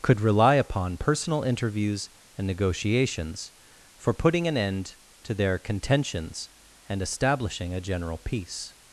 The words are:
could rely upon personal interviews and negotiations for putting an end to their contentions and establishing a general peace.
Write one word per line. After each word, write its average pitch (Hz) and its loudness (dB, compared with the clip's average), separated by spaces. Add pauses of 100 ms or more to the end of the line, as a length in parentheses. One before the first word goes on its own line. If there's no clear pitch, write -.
could 110 4
rely 110 6
upon 92 0
personal 151 0
interviews 107 -2 (280)
and 98 -4
negotiations 95 0 (460)
for - 0
putting 170 2
an 151 0
end 98 -2 (280)
to 113 -6
their 95 2
contentions 104 -2 (400)
and 98 -2
establishing 104 -2
a 92 -2
general 87 -4
peace. - -8 (200)